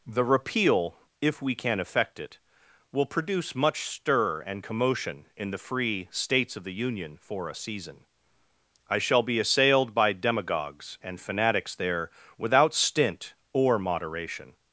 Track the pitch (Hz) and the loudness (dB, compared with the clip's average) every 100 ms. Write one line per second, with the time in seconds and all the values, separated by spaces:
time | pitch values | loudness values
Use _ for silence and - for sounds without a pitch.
0 | - 110 123 131 - 220 185 101 85 - | -4 -2 4 2 2 2 4 4 2 -8
1 | _ _ 147 147 135 120 123 104 110 - | _ _ -2 0 -4 -2 0 0 0 0
2 | 110 - 76 - _ _ _ _ _ 135 | 0 -4 -14 -14 _ _ _ _ _ -4
3 | 139 - 160 190 - 127 151 - - - | 0 -2 -2 -4 -4 0 0 0 -10 -6
4 | - 131 104 78 87 98 - 113 127 120 | 2 2 2 -2 -6 -8 -6 0 0 0
5 | - 71 - - 101 95 - 127 120 101 | -6 -10 -16 -10 -8 -8 -6 -4 -4 -4
6 | 87 - - 131 120 107 92 92 123 107 | -8 -8 0 0 0 -8 -10 -6 -4 -4
7 | 80 76 _ 101 85 - - 104 82 71 | -8 -12 _ -8 -6 -8 -10 -10 -12 -18
8 | _ _ _ _ _ _ _ _ _ 107 | _ _ _ _ _ _ _ _ _ -2
9 | - 127 113 113 101 - 135 135 123 107 | 4 2 4 0 2 4 6 6 4 2
10 | 107 95 117 113 90 82 73 73 - - | 2 2 0 0 -2 -4 -4 -12 -18 -14
11 | - 92 - 98 113 101 - - 90 85 | -12 -10 -6 0 2 2 -4 -6 -2 -2
12 | 82 - - - 110 131 151 - - - | -6 -12 -20 -8 4 6 6 2 0 2
13 | 123 85 - _ _ 135 131 113 92 85 | 0 0 -16 _ _ 0 2 2 0 -2
14 | 82 82 82 - 64 _ _ | -4 -8 -8 -10 -14 _ _